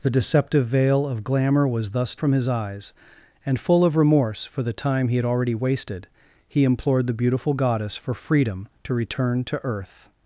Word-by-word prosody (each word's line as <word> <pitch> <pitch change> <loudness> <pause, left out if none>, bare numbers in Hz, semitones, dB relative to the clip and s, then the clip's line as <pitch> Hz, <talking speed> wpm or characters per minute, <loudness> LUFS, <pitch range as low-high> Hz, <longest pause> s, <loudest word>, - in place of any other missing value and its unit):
The 140 - +1
deceptive 140 +2 +3
veil 135 +3 +2
of 120 -6 -5
glamour 135 +3 +2
was 115 -5 -3
thus 125 0 -2
from 145 -3 0
his 130 -2 +1
eyes; 100 -5 -4 0.5
and 130 -3 0
full 175 0 +4
of 170 -3 +3
remorse 150 -8 +3
for 135 - -5
the 120 -1 -3
time 130 -2 -1
he 120 - 0
had 120 -1 0
already 120 -1 0
wasted, 120 -6 -3 0.4
he 145 - +2
implored 130 0 +1
the 125 - 0
beautiful 125 +5 0
goddess 115 -6 -1
for 125 - -5
freedom 110 -8 -1 0.2
to 130 - -4
return 125 +2 -1
to 145 +2 -4
earth. 105 -8 -8
130 Hz, 185 wpm, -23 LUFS, 115-140 Hz, 0.5 s, full